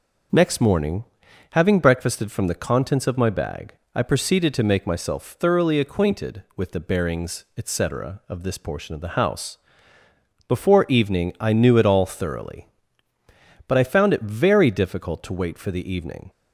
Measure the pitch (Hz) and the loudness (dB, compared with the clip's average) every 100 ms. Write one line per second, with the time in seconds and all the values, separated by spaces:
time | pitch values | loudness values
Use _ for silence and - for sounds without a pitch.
0 | _ _ _ 151 180 - 113 87 73 92 | _ _ _ 2 2 2 2 2 0 -6
1 | - _ _ - _ 165 175 202 143 123 | -10 _ _ -20 _ 0 2 4 4 2
2 | 127 - 104 - 92 80 - 120 131 139 | -2 -4 -6 -2 -2 -2 0 0 0 -2
3 | 135 127 117 87 50 50 - _ _ - | -2 0 0 0 -6 -8 -16 _ _ -6
4 | 123 139 - 190 165 131 107 98 - 85 | -2 -2 2 0 0 0 2 0 0 -4
5 | - 71 - - 175 175 165 151 135 - | -4 -8 -8 -4 0 2 2 0 -2 0
6 | 202 - 67 98 - - 92 87 80 90 | 0 0 -8 -10 -16 -8 -6 -6 -2 -2
7 | 87 82 87 - _ - - - 90 60 | 0 -4 -6 -10 _ -14 -10 -4 -4 -4
8 | 50 101 _ 90 92 - - 73 - 80 | -10 -14 _ -10 -8 -10 -10 -10 -10 -10
9 | 85 - 98 50 - - _ _ _ _ | -6 -2 -2 -4 -14 -16 _ _ _ _
10 | _ _ _ _ _ 127 - 196 - 123 | _ _ _ _ _ -2 4 4 6 0
11 | 104 92 87 - 110 110 123 117 104 98 | 2 0 -2 -2 0 4 6 6 6 2
12 | 92 - 87 60 50 - _ _ _ _ | 0 -4 -8 -6 -12 -16 _ _ _ _
13 | _ _ _ _ _ _ - 127 123 196 | _ _ _ _ _ _ 0 0 4 2
14 | 202 156 107 107 175 208 151 95 92 92 | 4 2 -2 0 4 6 4 2 -2 -4
15 | - 78 - 92 87 - - 90 - 92 | -8 -10 -8 -6 -6 -6 -8 -6 -6 -6
16 | 82 50 - _ _ | -8 -14 -16 _ _